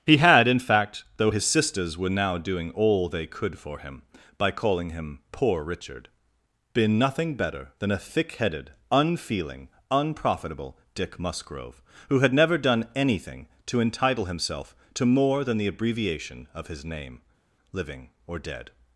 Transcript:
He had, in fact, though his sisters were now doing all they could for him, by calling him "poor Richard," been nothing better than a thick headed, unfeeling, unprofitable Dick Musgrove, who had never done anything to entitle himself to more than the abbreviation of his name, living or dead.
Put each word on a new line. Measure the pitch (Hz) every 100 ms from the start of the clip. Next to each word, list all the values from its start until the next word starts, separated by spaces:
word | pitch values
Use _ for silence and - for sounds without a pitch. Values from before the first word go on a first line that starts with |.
He | - 151
had, | 175 143 117
in | 127
fact, | - 107 101 - - -
though | 110
his | 104 -
sisters | 156 147 98 87 85
were | 92
now | 98 98 87
doing | 87 90 85
all | 98 110 101 87
they | 85 80
could | - 101 78
for | 76 73
him, | 71 67 _ - - _
by | 98
calling | - 113 90 87
him | 82 78 73 _
"poor | - 123 85
Richard," | 76 87 - 62 - _ _ _ _ _ _
been | 123 107 107
nothing | 135 139 165 123
better | 85 71 69 _
than | 101
a | 98
thick | - - 156 -
headed, | 110 76 65 - _
unfeeling, | 131 156 170 - 104 76 65 69 _ _
unprofitable | 135 151 151 127 90 80 71 67 - _
Dick | - 90 -
Musgrove, | 90 - - 69 62 - _ - -
who | 139
had | 135
never | 135 160 165
done | 131 117 113
anything | 135 139 101 - 64 - _ -
to | 123
entitle | 113 - 131 120 90
himself | 85 - 76 - _ _
to | -
more | 123 131 135 139
than | 127 110
the | 101
abbreviation | 87 117 117 101 76 - 64 65
of | 85 80
his | 78
name, | 80 78 67 62 _ _ _ _ _
living | 95 73 67 64 _ -
or | 85
dead. | 80 64 58 _ _